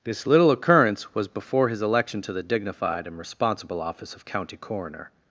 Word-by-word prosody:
This 115 -3 -7
little 160 +4 +7
occurrence 140 -6 +4
was 105 -2 -2
before 125 +6 0
his 110 -2 -5
election 105 -2 0
to 100 - -8
the 95 - -5
dignified 95 -5 -3
and 85 -1 -13
responsible 85 +1 -4
office 85 0 -9
of - - -24
County - - -7
Coroner. - - -10
105 Hz, 180 wpm, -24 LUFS, 90-120 Hz, -, little